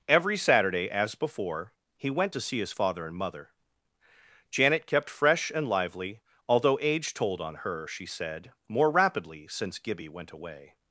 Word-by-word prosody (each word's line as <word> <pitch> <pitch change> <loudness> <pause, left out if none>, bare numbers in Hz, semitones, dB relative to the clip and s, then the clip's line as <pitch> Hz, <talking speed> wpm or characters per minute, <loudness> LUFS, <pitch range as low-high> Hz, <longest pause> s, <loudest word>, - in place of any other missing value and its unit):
Every 175 +8 +5
Saturday, 95 - +4
as 105 +1 -1
before, - - -5 0.2
he 135 - -3
went 185 +7 0
to - - -5
see 125 - -3
his 100 -4 -3
father 90 -3 -2
and 80 +2 -11
mother. 95 -1 -7 1.0
Janet 140 +4 +4
kept 145 - +1
fresh 150 +3 +3
and 155 -3 -1
lively, 95 +1 -3 0.3
although 130 +3 +5
age 150 +1 0
told 95 -3 -3
on 80 -1 -7
her, 80 +1 -6
she - - -9
said, 80 +2 -8 0.2
more 150 +8 +4
rapidly 85 - +1
since - - -5
Gibbie 80 - -7
went - - -14
away. - - -15
110 Hz, 165 wpm, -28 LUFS, -, 1.0 s, Every